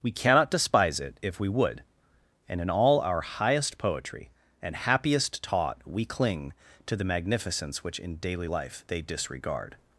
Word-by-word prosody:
We 120 - -2
cannot - - +6
despise - - +4
it 70 -1 -10
if 95 -4 -5
we 100 -1 -1
would; 100 - 0 0.6
and 90 - -5
in 85 +2 -3
all 140 +8 +6
our 90 -3 -1
highest 140 - +1
poetry - - -5 0.3
and - - -7
happiest 135 +2 +2
taught - - -1
we 110 +6 -4
cling 95 - -2 0.3
to 115 - -2
the 105 - -3
magnificence 90 -4 -2
which - - -6
in 85 -2 -9
daily 90 0 -5
life 85 +2 -6
they 85 - -4
disregard. 65 -3 -6
95 Hz, 160 wpm, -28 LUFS, 85-120 Hz, 0.6 s, cannot